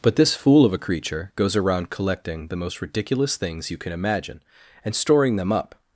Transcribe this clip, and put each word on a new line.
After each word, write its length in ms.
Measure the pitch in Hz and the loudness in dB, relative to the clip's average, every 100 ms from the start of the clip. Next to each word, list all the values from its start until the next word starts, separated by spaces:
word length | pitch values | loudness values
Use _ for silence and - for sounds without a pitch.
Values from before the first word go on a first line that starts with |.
But 140 | 120 | 2
this 180 | 107 156 | 4 2
fool 320 | - 139 147 | 4 6 8
of 80 | 120 | 6
a 60 | 90 | 2
creature 520 | - 85 - 78 95 | -4 -4 -4 -8 -8
goes 200 | - 98 | -2 0
around 360 | 101 95 90 87 | 2 0 0 -4
collecting 560 | - 95 90 - 80 80 | -4 -4 -4 -6 -10 -8
the 80 | |
most 260 | 90 87 - | -8 -8 -8
ridiculous 560 | 87 110 104 131 139 - | -6 -6 -2 -2 -2 -2
things 320 | 90 80 - | -6 -8 -10
you 80 | 82 | -8
can 160 | 90 | -8
imagine 480 | 85 98 101 - - _ _ _ _ | -4 -2 -2 -4 -16 _ _ _ _
and 120 | 107 | -8
storing 400 | - - 147 135 | -4 2 4 4
them 160 | 104 92 | 0 0
up. 240 | 104 - - _ | -2 -2 -16 _